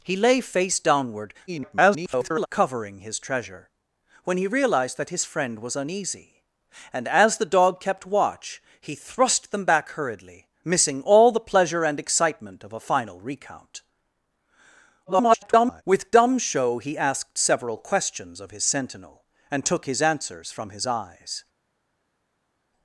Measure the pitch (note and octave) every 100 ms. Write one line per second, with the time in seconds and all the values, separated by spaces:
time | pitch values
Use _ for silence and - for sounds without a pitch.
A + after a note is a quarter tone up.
0 | - F#3+ A#3 C4 - F3+ F#3 - E3 C#3+
1 | B2+ G#2 G#2 - - E3 B2+ - F#3 F#3+
2 | F3 B2+ B2 D#3+ E3+ - E3+ B2 G#2 G2
3 | G#2+ G#2 - C3 G2 F2+ _ _ _ _
4 | _ _ - F3+ F#3+ C4 C4+ C#3+ B2+ -
5 | C#3+ F3 - E3 C3 A2 A#2+ C#3+ C#3 G3
6 | F#3 F#2+ _ _ _ _ _ - - B2
7 | A#2 D#3 A3 G#3+ F#3+ F#3+ F#3 F3+ G3 F#3+
8 | F#3 G3+ C3+ E2+ - - _ _ - C#3+
9 | - - B3+ - - G#3 F3+ D#3+ - -
10 | C3+ G2+ F2+ F2 _ _ D3+ F3 - C3+
11 | D#3 G#3 A#3 A3 - G3 E3+ E3+ D#3 D3
12 | - - E3 - G#2 F#2 G2+ A2 - C#3+
13 | A2 F2 G#2+ C#3+ - E2 _ - _ _
14 | _ _ _ _ _ _ _ _ _ _
15 | - F#3 A#3 A3+ - A3+ A#3+ - - F#3+
16 | - A#3 A#3+ C4 - C#3+ B2 A#2+ C#3+ D3+
17 | D3 C3+ - - - C#3 A#2+ A2 - G3
18 | - - F2+ F2 F#2+ G2+ - C#3 B2+ G2+
19 | E2+ _ _ _ _ C#3+ - F3 - B2
20 | D#3 D3+ - E2+ E2 - G#2+ G2+ B2 A#2
21 | F#2 E2+ - - _ _ _ _ _ _
22 | _ _ _ _ _ _ _ _